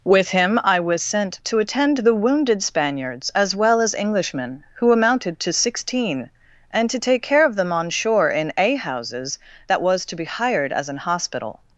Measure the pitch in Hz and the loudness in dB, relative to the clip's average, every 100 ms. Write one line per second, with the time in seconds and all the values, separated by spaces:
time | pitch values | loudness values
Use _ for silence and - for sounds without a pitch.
0 | 185 190 185 185 180 226 - 180 170 170 | 6 4 4 2 2 2 2 2 2 -2
1 | - 208 196 - - 220 214 247 285 269 | 0 -2 -2 -6 -2 -2 0 0 0 4
2 | 220 220 226 294 262 208 - 165 147 139 | 2 4 2 2 2 0 0 0 0 -2
3 | 131 123 - 196 196 190 220 226 226 - | -6 -8 -4 0 0 2 2 4 2 0
4 | 208 208 165 185 123 135 - - 240 233 | -2 0 -2 -6 -6 -10 -16 0 2 4
5 | 226 254 185 165 185 - 240 - - 254 | 4 2 -2 -6 -4 0 -2 -2 -6 -4
6 | 226 135 117 _ _ _ _ 208 233 254 | -2 -4 -6 _ _ _ _ -2 0 -2
7 | 247 254 - 285 311 202 180 170 170 - | 0 0 4 4 4 2 0 -2 -2 -4
8 | 220 220 156 151 156 - 202 277 175 127 | 0 2 2 0 -2 0 0 0 -4 -8
9 | 117 123 135 - - - - 190 180 185 | -8 -8 -8 -10 -14 -20 -2 0 2 0
10 | - 170 160 - 247 190 139 - 143 139 | -4 -10 -10 -4 -2 0 -2 -4 -6 -8
11 | 175 175 - 127 110 - _ | -4 -4 -4 -8 -8 -12 _